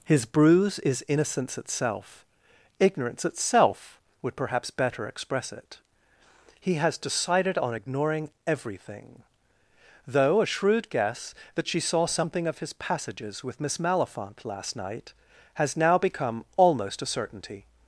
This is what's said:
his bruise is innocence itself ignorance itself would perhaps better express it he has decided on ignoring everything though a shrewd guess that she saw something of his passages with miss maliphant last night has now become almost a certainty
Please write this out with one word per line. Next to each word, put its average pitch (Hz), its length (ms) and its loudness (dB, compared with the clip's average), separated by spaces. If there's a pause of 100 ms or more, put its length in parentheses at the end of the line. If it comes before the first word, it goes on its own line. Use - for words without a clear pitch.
his 147 220 4
bruise 170 540 4
is 131 280 -2
innocence 143 520 -2
itself - 640 -4 (540)
ignorance 120 440 2
itself - 760 2 (240)
would 131 120 -4
perhaps 123 360 -4
better 123 340 -2
express - 480 -6
it - 260 -18 (800)
he 185 160 0
has 156 220 2
decided 185 640 0
on 123 160 -2
ignoring 147 580 -2 (160)
everything 117 760 -6 (840)
though 139 340 4
a 190 40 2
shrewd 214 440 0
guess 113 460 -2 (200)
that 160 120 -2
she 170 140 -2
saw 165 260 2
something 170 400 -2
of 156 120 -4
his 156 120 -8
passages - 720 -8
with 123 160 -8
miss 143 180 -4
maliphant 156 680 -2
last 98 320 -8
night 107 380 -10 (400)
has 143 200 0
now 160 220 6
become 131 480 -2 (100)
almost 139 460 4
a - 60 -6
certainty 104 580 -8 (240)